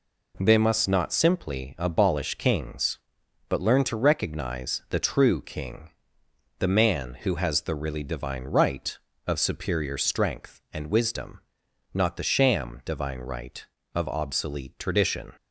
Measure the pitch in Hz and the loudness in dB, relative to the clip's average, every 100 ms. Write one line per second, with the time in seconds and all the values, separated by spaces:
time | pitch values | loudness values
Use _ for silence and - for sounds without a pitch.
0 | _ _ _ - 98 110 110 110 - 95 | _ _ _ 0 4 6 6 2 2 2
1 | 80 - 165 180 - 67 65 69 87 82 | 2 2 2 2 -4 -6 -6 -2 0 4
2 | 98 76 69 - 131 95 65 - - - | 4 2 -2 -2 0 0 -4 -4 -6 -6
3 | _ _ _ _ _ 87 92 131 131 110 | _ _ _ _ _ 0 4 2 2 2
4 | 135 156 87 76 64 64 64 - _ 85 | 2 2 -2 -4 -4 -6 -6 -8 _ -2
5 | - - 135 82 - - 127 113 82 _ | 0 4 4 4 -4 -8 -8 -10 -16 _
6 | _ _ _ _ _ _ 92 101 113 80 | _ _ _ _ _ _ 2 4 4 2
7 | 64 67 98 85 90 73 - 76 78 76 | -4 -4 -2 0 0 -2 -2 -4 -2 -4
8 | 71 76 71 65 65 110 131 67 - - | -4 -4 -4 -6 0 2 2 0 -10 -12
9 | _ _ - 82 - 78 - 82 71 69 | _ _ -4 -2 -2 -4 -2 -2 -2 -2
10 | - - 98 64 - - _ 78 76 107 | -2 0 0 -2 -14 -20 _ -8 0 0
11 | 113 - 50 53 _ _ _ _ _ 92 | 0 -6 -10 -16 _ _ _ _ _ 0
12 | 87 - 80 - 135 92 60 60 - 73 | 0 0 -2 2 2 2 -2 -8 -6 -4
13 | 69 65 62 62 60 - - _ _ 87 | -4 -4 -6 -8 -8 -14 -20 _ _ -4
14 | 80 78 73 - 78 71 67 _ - 90 | -2 -4 -2 -4 -4 -6 -8 _ 0 2
15 | 98 - 52 - _ | 2 -2 -10 -18 _